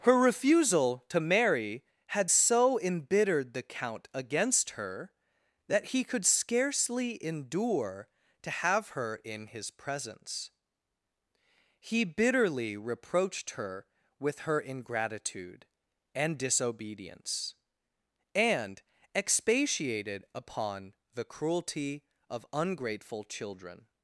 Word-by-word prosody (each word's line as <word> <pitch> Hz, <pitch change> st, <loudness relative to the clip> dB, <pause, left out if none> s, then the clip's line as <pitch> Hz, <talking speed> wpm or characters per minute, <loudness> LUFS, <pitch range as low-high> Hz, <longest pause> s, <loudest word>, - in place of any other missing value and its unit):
Her 250 Hz, +1 st, +7 dB
refusal 250 Hz, -, +5 dB
to 170 Hz, -, +2 dB
marry 155 Hz, -, +2 dB, 0.2 s
had 200 Hz, -4 st, +1 dB
so 245 Hz, +6 st, +7 dB
embittered 180 Hz, -, +1 dB
the 130 Hz, -, -6 dB
count 120 Hz, -4 st, -8 dB
against 150 Hz, -, +2 dB
her -, -, -9 dB, 0.6 s
that 310 Hz, -, +1 dB
he 255 Hz, -2 st, 0 dB
could 235 Hz, -7 st, -3 dB
scarcely 245 Hz, -1 st, +3 dB
endure 155 Hz, -, -3 dB, 0.3 s
to -, -, -8 dB
have 205 Hz, +5 st, +1 dB
her 115 Hz, -6 st, -5 dB
in 110 Hz, -1 st, -10 dB
his 110 Hz, -3 st, -8 dB
presence. 140 Hz, -6 st, -8 dB, 1.3 s
He 230 Hz, +1 st, 0 dB
bitterly 170 Hz, -, +2 dB
reproached 175 Hz, -, -3 dB
her 95 Hz, 0 st, -9 dB, 0.3 s
with 145 Hz, +1 st, -3 dB
her 155 Hz, -1 st, 0 dB
ingratitude 110 Hz, -8 st, -6 dB, 0.5 s
and 150 Hz, +1 st, -1 dB
disobedience, 110 Hz, -7 st, -2 dB, 0.8 s
and 185 Hz, -, +2 dB, 0.3 s
expatiated 155 Hz, -, +1 dB
upon 100 Hz, -1 st, -8 dB, 0.2 s
the 120 Hz, -, -7 dB
cruelty 150 Hz, -3 st, -4 dB, 0.2 s
of 120 Hz, -2 st, -9 dB
ungrateful 130 Hz, -, -4 dB
children. 95 Hz, +2 st, -11 dB
145 Hz, 95 wpm, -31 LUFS, -, 1.3 s, Her